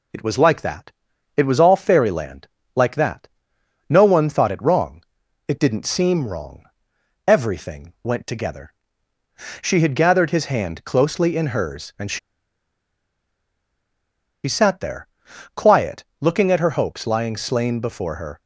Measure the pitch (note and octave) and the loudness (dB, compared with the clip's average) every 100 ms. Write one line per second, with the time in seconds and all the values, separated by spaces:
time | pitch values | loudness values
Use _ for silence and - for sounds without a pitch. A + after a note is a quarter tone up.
0 | _ - A2 G#2+ D#3+ D3+ E2+ D2 - _ | _ -8 -6 2 2 2 -6 -10 -18 _
1 | _ _ _ - C3+ B2+ E3+ F#3 - E3+ | _ _ _ -2 0 4 6 4 4 2
2 | A2+ E2 D2 C2+ - _ _ - B2 D3 | 2 -2 -8 -14 -20 _ _ -2 -2 0
3 | C#3 D2+ _ _ _ _ _ _ _ E3 | -4 -4 _ _ _ _ _ _ _ 6
4 | G#3 F3 D3+ - A2+ F#2 A#2+ F3 D#2 D2+ | 6 4 2 0 0 0 0 0 -2 -12
5 | _ _ _ _ - C#3 C#3+ G#2+ - - | _ _ _ _ -8 0 0 0 -6 -2
6 | F3+ F3 A#2+ E2+ C#2 C#2 _ _ _ _ | 0 0 -4 -8 -10 -18 _ _ _ _
7 | _ _ - G3+ A#2 F2 - D2+ D#2 _ | _ _ 2 2 2 -6 -10 -14 -18 _
8 | A#2 A#2+ - A2 G2+ C#2 C#2+ _ _ _ | -6 -6 -6 -8 -8 -10 -20 _ _ _
9 | _ _ _ _ - - - F#3 D#3+ C3 | _ _ _ _ -20 -12 -2 0 2 2
10 | E3 F#3 E3 E3+ - B2+ F2+ E2 - B2+ | 4 4 2 -2 -2 -4 -4 -8 -2 0
11 | D3 - F3 D#3+ D#3 G#2+ E2 C#2 - - | 0 0 -2 -2 -4 -4 -6 -8 -16 -12
12 | G2+ - _ _ _ _ _ _ _ _ | -10 -10 _ _ _ _ _ _ _ _
13 | _ _ _ _ _ _ _ _ _ _ | _ _ _ _ _ _ _ _ _ _
14 | _ _ _ _ C#3 - G3+ F#3+ D2 B1+ | _ _ _ _ -8 0 0 0 -10 -10
15 | - _ _ - - - G#3+ F3+ F2 - | -16 _ _ -20 -16 2 4 4 2 -10
16 | _ _ D3+ E3+ F#3+ F3 E3 C#3+ F#2+ - | _ _ -2 0 2 2 0 -2 -4 -4
17 | A#2 A2 A#2 A2 - A#2+ A#2+ A#2+ A#2 - | -4 -2 -4 -8 -4 -2 -2 -4 -6 -6
18 | F2 D#2+ D#2+ D2+ | -8 -6 -10 -12